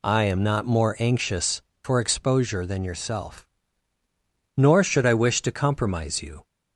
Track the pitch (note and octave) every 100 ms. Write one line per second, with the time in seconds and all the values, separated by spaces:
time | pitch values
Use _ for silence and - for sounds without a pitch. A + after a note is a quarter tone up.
0 | - A2 G#2 F#2 G#2 G#2+ A#2+ A2+ A2 -
1 | A#2 B2 - F2+ - - _ _ - B2
2 | A2 - C3+ C3 A#2+ G2 F2+ F#2+ F#2 F2
3 | - A2 - - _ _ _ _ _ _
4 | _ _ _ _ _ - C3+ F3 F#3 D3
5 | B2 A2+ A#2+ - B2+ - C#3+ C#3 A2 E2+
6 | D#2 - - C#2+ _ _ _